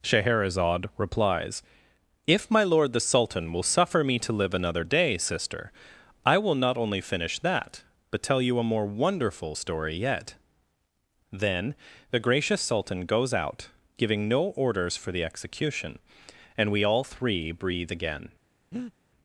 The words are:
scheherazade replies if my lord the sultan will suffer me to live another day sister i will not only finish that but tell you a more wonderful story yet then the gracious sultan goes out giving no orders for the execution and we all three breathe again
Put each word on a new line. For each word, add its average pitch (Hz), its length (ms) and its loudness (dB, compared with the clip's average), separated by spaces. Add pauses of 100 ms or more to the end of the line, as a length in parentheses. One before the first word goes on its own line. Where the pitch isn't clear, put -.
scheherazade 95 920 2
replies 101 640 0 (640)
if 170 220 2
my 220 140 4
lord 160 300 4
the 120 60 2
sultan 104 520 2
will 87 120 -2
suffer 175 400 2
me 131 160 0
to - 140 -2
live 98 200 2
another 87 300 0
day 135 360 2
sister - 540 -6 (540)
i 147 120 6
will 202 160 2
not 127 240 2
only 104 220 0
finish 85 400 -4
that - 420 -4 (280)
but - 120 -4
tell 131 200 0
you 123 160 2
a 117 60 2
more 110 220 0
wonderful 107 680 -2
story 78 420 -4
yet 104 400 -4 (920)
then 98 440 -2 (360)
the 123 100 2
gracious 147 420 2
sultan 95 420 -2
goes 120 300 2
out 82 340 -4 (300)
giving 107 320 0
no 135 140 4
orders 110 520 -2
for - 160 -8
the 87 120 -2
execution - 760 -6 (580)
and 104 160 2
we 101 120 4
all 113 200 4
three 98 480 -2
breathe 87 400 -4
again 80 400 -6 (960)